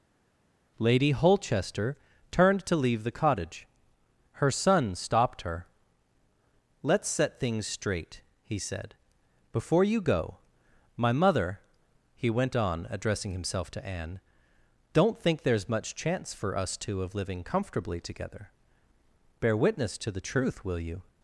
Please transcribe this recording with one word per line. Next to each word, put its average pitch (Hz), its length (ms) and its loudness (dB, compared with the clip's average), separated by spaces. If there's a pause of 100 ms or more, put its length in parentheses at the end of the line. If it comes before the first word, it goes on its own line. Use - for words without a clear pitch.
(800)
Lady 127 320 4
Holchester 127 840 2 (360)
turned 190 340 4
to 180 80 2
leave 120 300 2
the 120 80 -2
cottage. 110 560 0 (640)
Her 139 180 2
son 135 460 2
stopped - 460 0
her. 85 260 -6 (1120)
"Let's 170 260 2
set - 300 -2
things 113 260 -2
straight," - 580 -4 (200)
he 104 160 -6
said, - 380 -10 (560)
"before 160 320 4
you 214 160 2
go. 110 380 0 (580)
My 117 160 2
mother," 127 480 2 (560)
he 120 120 0
went 120 280 0
on, 95 340 0
addressing 104 400 -2
himself 92 400 -6
to 95 160 -10
Anne, 90 320 -8 (760)
"don't 202 300 4
think 165 220 0
there's 113 240 2
much 110 260 -2
chance - 400 -6
for 98 220 -4
us 95 200 -4
two 95 260 -6
of 92 120 -6
living 92 300 -6
comfortably 98 560 -4
together. - 500 -12 (880)
Bear 110 180 2
witness 139 420 0
to - 120 -6
the 92 100 -8
truth - 440 -2
will 87 160 -2
you? 82 240 -8 (180)